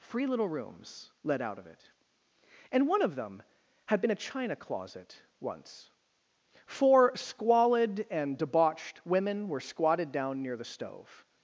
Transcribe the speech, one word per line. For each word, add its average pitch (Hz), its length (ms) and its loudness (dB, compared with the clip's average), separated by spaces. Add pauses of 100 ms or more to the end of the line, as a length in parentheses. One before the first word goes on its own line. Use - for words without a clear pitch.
Three 247 240 -4
little 233 240 0
rooms 98 640 -10 (120)
led 143 180 0
out 104 180 -6
of 90 80 -20
it. - 240 -20 (800)
and 262 140 4
one 392 140 2
of 196 140 0
them 104 280 -8 (440)
had 208 140 2
been 226 100 2
a 202 140 -2
china 247 300 -6
closet - 680 -10 (180)
once. 87 480 -10 (760)
Four 262 520 6
squalid 233 920 2
and 143 280 -2
debauched 160 680 0
women 196 440 0
were 143 100 -4
squatted 160 520 0
down 135 300 -2
near 127 160 -4
the 113 80 -10
stove. - 600 -14 (180)